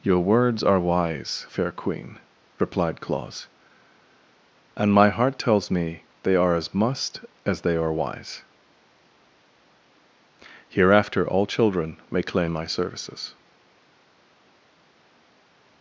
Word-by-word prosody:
"Your 90 -2 +3
words 115 +5 +3
are 95 -1 +5
wise, 85 -2 -1
fair - - -3
Queen," - - -7 0.4
replied - - -2
Claus, 65 -3 -7 1.3
"and 105 0 +3
my 100 +1 +8
heart 125 +7 0
tells 105 -7 +1
me 85 -2 -3 0.2
they 95 -1 +3
are 90 -1 +3
as 80 -1 -4
must 120 +7 -2 0.2
as - - -2
they 85 - +1
are 80 -1 -1
wise. 80 -5 -6 2.2
Hereafter 100 -1 +4
all 100 +2 +1
children 90 -10 0
may - - 0
claim 85 -2 -1
my 80 0 -5
services." - - -6
95 Hz, 105 wpm, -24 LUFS, 85-105 Hz, 2.2 s, my